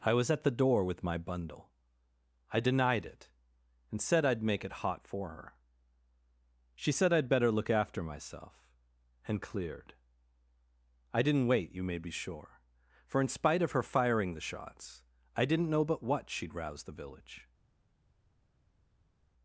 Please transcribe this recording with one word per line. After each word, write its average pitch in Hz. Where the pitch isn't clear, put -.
I 113
was 120
at 151
the 143
door 123
with 90
my 85
bundle. 85
I 110
denied 127
it, -
and 107
said 165
I'd 120
make 107
it -
hot 92
for 98
her. -
She -
said 175
I'd 143
better 120
look 107
after 107
myself -
and 104
cleared. 82
I 117
didn't 139
wait 117
you 92
may 90
be 85
sure, -
for -
in 131
spite 165
of 170
her 123
firing 113
the 78
shots -
I 123
didn't 160
know 156
but 156
what 127
she'd -
rouse 76
the -
village. 71